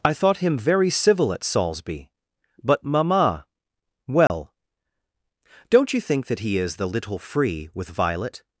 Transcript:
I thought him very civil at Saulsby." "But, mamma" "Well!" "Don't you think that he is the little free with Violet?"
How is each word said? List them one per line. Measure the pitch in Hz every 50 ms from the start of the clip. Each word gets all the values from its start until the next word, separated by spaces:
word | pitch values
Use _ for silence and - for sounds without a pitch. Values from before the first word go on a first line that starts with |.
| -
I | 147 156
thought | - - 190 196
him | - 180 175 156
very | 123 107 143 180 190 190 185
civil | - - - 208 208 180 156 104 87
at | - -
Saulsby." | - - 117 92 85 80 80 - - 80 71 69 _ _ _ _ _ _ _ _ _ _ - -
"But, | 113 143 - -
mamma" | 139 147 151 160 170 185 196 170 117 85 76 - _ _ _ _ _ _ _ _ _ _ _ _
"Well!" | - 127 165 165 - 85 82 71 _ _ _ _ _ _ _ _ _ _ _ _ _ _ _ _ _ _ _ _ _ - - _ _
"Don't | 226 247 277 - -
you | 247
think | - - 151 139 127
that | - 117 92
he | 107 110 98
is | 95 90 87 80
the | - 98
little | 90 92 117 - 104 104 90
free | - - - 143 143 107 85 78 78 80 _
with | - 90 -
Violet?" | 82 - 90 85 85 87 107 - - - _ _ _ _